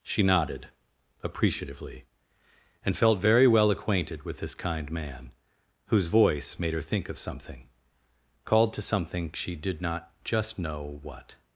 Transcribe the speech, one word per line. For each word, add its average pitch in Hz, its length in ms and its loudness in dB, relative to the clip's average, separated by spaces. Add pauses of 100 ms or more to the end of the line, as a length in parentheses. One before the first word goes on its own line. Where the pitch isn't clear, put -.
She - 200 0
nodded, 82 440 2 (560)
appreciatively, 73 800 -4 (800)
and 98 140 0
felt 110 220 4
very 113 280 6
well 110 240 6
acquainted 90 520 -2
with 82 160 -8
this 82 160 -6
kind 80 360 -4
man 67 400 -8 (560)
whose 98 200 2
voice 87 500 2
made 82 160 -2
her 80 80 -2
think 95 280 -4
of - 100 -8
something 69 480 -10 (760)
called 113 280 4
to - 80 -6
something 87 520 -2
she - 220 -6
did 82 260 -4
not 85 300 -4 (120)
just - 340 -2
know 73 460 -6
what. - 320 -12 (200)